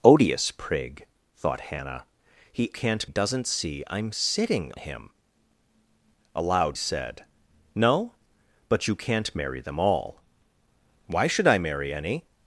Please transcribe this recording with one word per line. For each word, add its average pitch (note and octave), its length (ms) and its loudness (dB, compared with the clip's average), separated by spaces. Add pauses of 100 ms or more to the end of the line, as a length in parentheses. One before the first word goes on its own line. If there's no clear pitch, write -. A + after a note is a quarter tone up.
"Odious A#2 460 8
prig!" C#2 560 -6 (300)
thought C2 240 -4
Hannah. C2+ 460 -10 (460)
"He A#2 200 -2
can't A2 360 -4
doesn't A#2+ 400 -2
see C#2+ 400 -6
I'm G#2+ 240 -6
sitting A#2+ 640 -2
him!" A1+ 340 -12 (1200)
Aloud E2+ 440 0
said, - 480 -6 (500)
"No? C#3 420 2 (520)
But - 220 0
you G#2 80 0
can't A2 380 -2
marry C2 260 -4
them C#2+ 180 -6
all." F2+ 420 0 (880)
"Why G#2+ 220 0
should F#3 180 2
I A#2 100 8
marry C#2+ 360 -2
any?" F2 320 -4 (220)